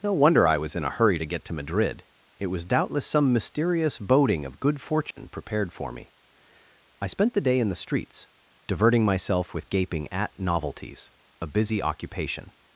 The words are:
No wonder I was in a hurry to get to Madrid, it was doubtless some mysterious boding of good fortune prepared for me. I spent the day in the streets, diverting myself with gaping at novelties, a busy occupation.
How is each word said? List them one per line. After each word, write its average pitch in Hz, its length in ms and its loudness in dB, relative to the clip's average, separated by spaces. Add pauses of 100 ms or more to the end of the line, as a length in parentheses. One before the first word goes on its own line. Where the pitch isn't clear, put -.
No 202 100 0
wonder 143 340 8
I 78 100 4
was 78 180 -4
in 82 80 -2
a 71 60 0
hurry 101 300 4
to 78 80 -4
get 80 180 -6
to - 80 -6
Madrid, 78 500 -2 (360)
it 98 80 -2
was 87 180 -4
doubtless 139 400 0
some 147 260 2
mysterious 160 680 0
boding 107 460 4
of 67 140 -10
good 143 220 0
fortune - 460 -6
prepared 104 440 -4
for 65 200 -8
me. 60 200 -14 (880)
I 101 60 -4
spent 202 280 -2
the 202 80 0
day 127 180 2
in 113 100 2
the 90 60 -2
streets, - 520 -6 (380)
diverting 110 400 4
myself 95 480 0
with - 160 -8
gaping 87 420 -2
at 95 280 -4
novelties, 80 720 -4 (280)
a 82 60 -6
busy 101 380 -2
occupation. - 680 -6 (240)